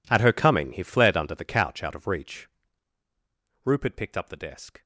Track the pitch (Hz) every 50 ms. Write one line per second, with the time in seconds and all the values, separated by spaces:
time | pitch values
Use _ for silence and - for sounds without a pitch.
0 | _ - 120 107 117 120 110 - - 156 131 85 71 65 - - 90 - - 127
1 | 120 104 80 82 76 - 76 - - - - 120 95 67 - - - 76 - -
2 | _ - 95 78 71 - - - - _ _ _ _ _ _ _ _ _ _ _
3 | _ _ _ _ _ _ _ _ _ _ _ _ _ 127 143 139 - 127 - -
4 | 107 - - 92 - _ - - - 76 65 - - - _ - _